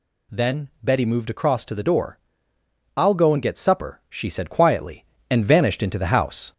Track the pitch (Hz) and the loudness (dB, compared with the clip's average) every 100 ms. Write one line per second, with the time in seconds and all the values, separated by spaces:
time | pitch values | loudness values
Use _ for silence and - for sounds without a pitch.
0 | _ _ _ 104 120 143 139 _ 113 131 | _ _ _ -4 -2 -2 -8 _ -2 0
1 | 117 120 110 - 151 123 - 101 110 160 | 2 -2 -4 -4 -2 -2 -4 -4 0 0
2 | - - _ _ _ _ _ _ _ - | -2 -12 _ _ _ _ _ _ _ 0
3 | 180 185 160 147 110 - - 185 73 - | 0 4 2 2 -2 0 0 0 -4 -14
4 | _ - 92 - 87 - 170 101 82 - | _ -10 -6 -6 -4 2 2 2 -6 -16
5 | _ _ _ 120 104 165 123 - 101 95 | _ _ _ 0 4 4 4 0 -4 -2
6 | 90 117 76 - - | 0 0 0 -6 -10